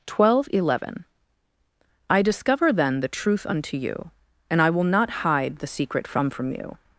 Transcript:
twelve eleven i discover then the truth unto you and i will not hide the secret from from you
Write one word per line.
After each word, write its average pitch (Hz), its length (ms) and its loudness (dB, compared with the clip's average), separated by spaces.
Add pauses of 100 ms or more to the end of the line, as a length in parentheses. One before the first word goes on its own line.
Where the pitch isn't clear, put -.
twelve 240 460 2
eleven 170 540 -2 (1040)
i 190 120 6
discover 262 520 2
then 135 260 2
the 131 80 -2
truth - 400 -2
unto 143 280 -4
you 131 340 -6 (400)
and 165 120 2
i 160 80 4
will 175 180 0
not 214 360 0
hide 139 340 0
the 143 100 -8
secret - 400 -4
from 135 220 -2
from 131 220 -6
you - 280 -10 (180)